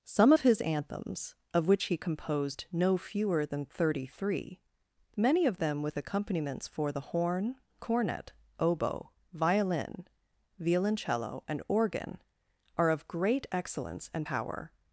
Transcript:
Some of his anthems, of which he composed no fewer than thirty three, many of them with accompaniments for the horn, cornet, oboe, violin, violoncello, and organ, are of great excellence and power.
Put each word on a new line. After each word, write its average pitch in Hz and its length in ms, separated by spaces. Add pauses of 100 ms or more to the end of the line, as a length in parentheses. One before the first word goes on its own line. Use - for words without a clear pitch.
Some 247 300
of 311 100
his 233 200
anthems, - 720 (180)
of 165 140
which 196 180
he 165 120
composed 147 720
no 180 260
fewer 180 480
than 143 200
thirty 147 420
three, 185 540 (560)
many 302 280
of 202 120
them 147 260
with 151 140
accompaniments 156 720
for 147 240
the 139 200
horn, 180 440 (240)
cornet, 226 520 (280)
oboe, 160 500 (220)
violin, 175 760 (520)
violoncello, 170 880
and 147 180
organ, - 560 (540)
are 165 140
of 156 180
great 208 420
excellence 120 600
and 160 160
power. 131 500 (180)